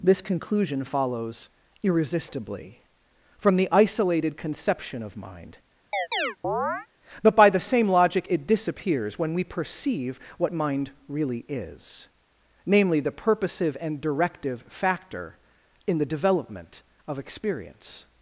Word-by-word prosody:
This 185 Hz, 0 st, +5 dB
conclusion 185 Hz, -5 st, -1 dB
follows 125 Hz, -4 st, -4 dB, 0.3 s
irresistibly 170 Hz, -3 st, -2 dB, 0.5 s
from 200 Hz, -3 st, +4 dB
the 190 Hz, 0 st, +3 dB
isolated 180 Hz, -7 st, +4 dB
conception 155 Hz, -, -3 dB
of 105 Hz, -2 st, -12 dB
mind, 95 Hz, -4 st, -15 dB, 1.6 s
but 220 Hz, -1 st, +7 dB
by 210 Hz, -2 st, +11 dB
the 190 Hz, -2 st, +1 dB
same 235 Hz, +1 st, +3 dB
logic 180 Hz, 0 st, +4 dB
it 160 Hz, -6 st, 0 dB
disappears 180 Hz, -, -1 dB
when 165 Hz, -1 st, -2 dB
we 180 Hz, +1 st, 0 dB
perceive 165 Hz, -, -3 dB, 0.2 s
what 175 Hz, -, 0 dB
mind 140 Hz, -4 st, -2 dB, 0.2 s
really 140 Hz, -5 st, -3 dB
is 135 Hz, -7 st, -10 dB, 0.6 s
namely, 185 Hz, -5 st, +5 dB
the 145 Hz, +1 st, -2 dB
purposive 190 Hz, -6 st, 0 dB
and 155 Hz, -4 st, -5 dB
directive 150 Hz, -5 st, -2 dB
factor 185 Hz, -1 st, -3 dB, 0.5 s
in 195 Hz, -5 st, +1 dB
the 150 Hz, -1 st, 0 dB
development 150 Hz, -, -2 dB, 0.2 s
of -, -, -6 dB
experience. 70 Hz, -, -7 dB
165 Hz, 115 wpm, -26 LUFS, 140-190 Hz, 1.6 s, by